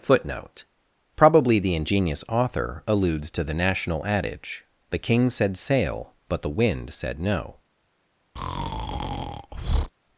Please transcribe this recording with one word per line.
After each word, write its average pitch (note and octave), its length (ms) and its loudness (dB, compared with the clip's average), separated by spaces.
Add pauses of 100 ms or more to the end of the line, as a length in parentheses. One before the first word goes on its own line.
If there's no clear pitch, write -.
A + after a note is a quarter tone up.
Footnote: - 640 0 (500)
Probably D3 440 8
the F2+ 160 2
ingenious D#2+ 520 2
author A2+ 600 -2
alludes F2 440 0
to - 120 -2
the D2 100 -4
national F2 540 -2
adage: - 580 -4 (260)
The F2 80 -2
king A#2+ 300 2
said G2 280 0
sail, D2+ 560 -2 (160)
But E2+ 140 -4
the D#2 80 -2
wind D2 420 -2
said B1+ 260 -6
no. E2 380 -4 (2500)